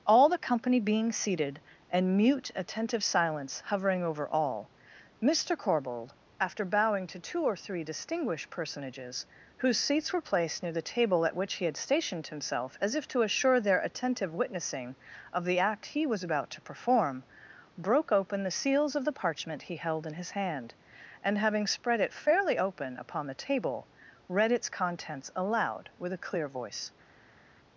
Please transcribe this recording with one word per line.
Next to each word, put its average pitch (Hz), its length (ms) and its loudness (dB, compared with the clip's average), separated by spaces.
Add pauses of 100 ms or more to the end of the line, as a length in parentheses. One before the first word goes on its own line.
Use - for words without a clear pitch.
All 247 260 8
the 349 100 2
company 247 400 2
being 220 320 2
seated, 156 500 -2 (260)
and 185 300 4
mute 254 380 4
attentive 220 480 -4
silence 160 580 0
hovering 190 420 0
over 165 240 -2
all, 131 440 -2 (480)
Mister 311 360 2
Corbold, 131 540 -2 (300)
after 190 260 -2
bowing 202 400 2
to 180 140 -12
two 330 240 -4
or 233 120 2
three 175 280 -6
distinguished 180 680 -4
personages, 131 760 -8 (300)
whose 254 200 2
seats - 340 0
were 359 140 -2
placed 170 380 0
near 170 80 -4
the 160 100 -2
table 190 420 2
at 165 120 0
which 190 180 -2
he - 120 -2
had 156 120 0
stationed 262 480 -2
himself 139 560 -6
as 214 140 0
if 294 140 -2
to 247 120 2
assure 254 380 4
their 196 200 4
attentive 240 540 -2
witnessing 151 600 -4 (360)
of 175 140 -2
the 180 140 2
act 208 260 0
he 302 220 -2
was 208 160 0
about 160 260 0
to - 160 -14
perform, 147 580 0 (540)
broke 220 340 0
open 196 300 2
the 190 160 -2
seals 277 380 2
of 269 100 0
the 294 80 2
parchment 160 480 -4
he - 140 -8
held 160 320 -4
in 151 80 -6
his 175 160 -8
hand, 156 420 -4 (480)
and 202 160 0
having 208 300 2
spread 233 340 0
it 180 100 2
fairly 339 460 2
open 143 400 -2
upon 147 300 -4
the 135 140 -8
table, 170 460 -2 (400)
read 214 240 2
its 233 160 0
contents 170 680 -4
aloud 185 600 -2
with 180 160 -6
a 185 120 -8
clear 160 240 -2
voice. 127 440 -8 (840)